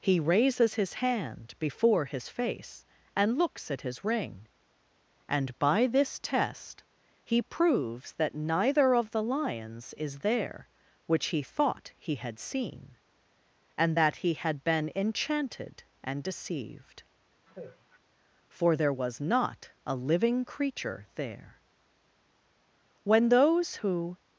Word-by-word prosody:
He 185 -2 +4
raises 225 - +4
his 200 -5 -1
hand 235 - -3
before 175 +3 +3
his 135 -3 -7
face 245 0 -5 0.3
and 205 +5 +3
looks 345 - -1
at 140 -3 -4
his 125 +6 -7
ring, 205 - -3 0.8
and 135 -3 -1
by 170 +12 +4
this 265 +3 +2
test - - -3 0.4
he 235 0 +2
proves 235 - 0
that 155 -2 -1
neither 250 - +3
of 235 -2 +1
the 220 -1 0
lions 120 - -4
is 145 -2 -6
there 220 +9 -1 0.4
which 160 -1 +2
he 155 -4 -1
thought 290 - -1
he 155 - -4
had 120 -4 -8
seen, 180 - -6 0.8
and 165 0 +3
that 160 -2 +4
he 170 -2 0
had 150 -3 -3
been 160 -2 +1
enchanted 235 +8 -2 0.2
and 135 +2 -5
deceived; 170 - -8 1.5
for 170 -1 +3
there 150 -2 +2
was 125 -1 -4
not 240 - 0 0.2
a - - -1
living 175 - +2
creature 280 +1 -5
there. - - -9 1.4
When 220 +3 +6
those 310 +8 +5
who 180 -3 -2
180 Hz, 125 wpm, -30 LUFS, 145-240 Hz, 1.5 s, When